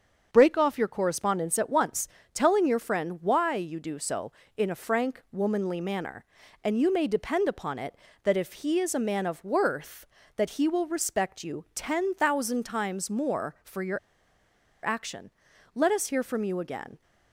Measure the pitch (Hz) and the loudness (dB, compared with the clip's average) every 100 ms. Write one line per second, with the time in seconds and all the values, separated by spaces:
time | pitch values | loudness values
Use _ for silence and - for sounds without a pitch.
0 | _ _ _ 233 302 320 302 262 214 - | _ _ _ 8 8 8 2 2 -2 0
1 | 180 170 202 190 165 - - 294 233 - | 0 0 0 0 0 -2 2 2 0 -4
2 | - - _ - 294 415 330 233 - 185 | -8 -12 _ 2 4 4 4 2 0 -2
3 | 160 175 170 285 339 247 170 160 160 147 | -2 -4 2 2 2 -2 -4 -6 -6 -8
4 | - 117 95 _ _ - 196 175 - 226 | -4 -4 -6 _ _ -2 -2 -2 0 0
5 | 262 - _ 180 202 208 185 175 180 196 | 0 -4 _ -2 0 0 0 -2 -2 -4
6 | 160 - _ _ - - 214 220 320 370 | -6 -12 _ _ -20 -6 -2 2 4 4
7 | 285 214 - 320 370 - 160 131 135 _ | 2 0 0 0 0 -2 -8 -6 -8 _
8 | - _ - 190 180 - 294 339 359 277 | -20 _ 0 2 0 -6 -2 0 0 -2
9 | 214 202 185 165 190 320 247 143 - - | 0 0 -2 -6 -2 2 2 -2 -10 -20
10 | - _ - - 208 - 302 349 320 330 | -20 _ -14 -4 -2 0 0 0 -2 -2
11 | - - 190 - 170 143 - - - 320 | -2 0 -2 -4 -10 -10 -10 -12 -4 -2
12 | 381 370 302 285 226 247 233 226 202 190 | 0 2 2 2 0 -4 -4 -4 -4 -4
13 | 190 214 294 151 120 - - 190 190 202 | -4 -2 -2 -2 -4 -10 -12 -8 -6 -6
14 | _ _ _ _ _ _ _ _ - 226 | _ _ _ _ _ _ _ _ -4 -4
15 | - - - _ _ _ _ 233 330 415 | -6 -12 -16 _ _ _ _ 0 2 2
16 | - 269 247 233 202 180 165 127 - - | 0 -2 -2 -2 -2 -2 -4 -8 -10 -16
17 | _ _ _ | _ _ _